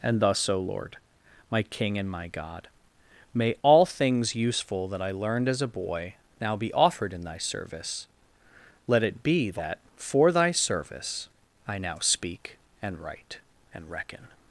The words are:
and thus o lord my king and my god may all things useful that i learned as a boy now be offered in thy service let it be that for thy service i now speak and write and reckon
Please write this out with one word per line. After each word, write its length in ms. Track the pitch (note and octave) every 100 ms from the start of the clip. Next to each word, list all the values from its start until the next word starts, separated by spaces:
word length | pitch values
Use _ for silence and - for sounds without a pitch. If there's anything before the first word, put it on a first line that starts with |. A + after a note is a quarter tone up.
and 160 | A#2 A2+
thus 300 | G#2 F#2+ -
o 80 | F#2+
lord 400 | F#2 G2 G2+ - _ _ _ - _
my 120 | A2
king 340 | G#2 - G#2+ G2+
and 120 | G2
my 180 | F2+ E2+
god 400 | E2 D#2+ E2+ - _ _ _ _ - -
may 220 | A#2+ A#2 -
all 240 | C#3+ D#3
things 500 | F3 - C3 B2 A2+
useful 520 | A2+ A#2 - - F#2+ F#2
that 120 | F#2+
i 100 | F#2+
learned 360 | F#2+ G#2+ A#2+ B2+
as 140 | B2+
a 60 | C3
boy 460 | G2 F2 E2+ F2 - _ _
now 160 | A2
be 180 | G#2+ A2
offered 400 | C3+ E3+ - G2+
in 100 | F2
thy 140 | E2+ E2
service 720 | - G2 - E2 - - - _ _ _ - - - _ -
let 160 | A#2+
it 200 | A2 -
be 280 | D3 E3+ A2
that 260 | F2 D#2 - _ -
for 340 | - C3+ E3
thy 200 | E3+ F3
service 760 | E3+ - F2 D2+ - - - - _ _ _ -
i 100 | G2+
now 180 | F2+ E2
speak 560 | - - F2+ F2+ - - _ _
and 160 | G#2 E2+
write 380 | D#2 - _ - _ _ _
and 120 | - D#2+
reckon 300 | D#2+ - - - - _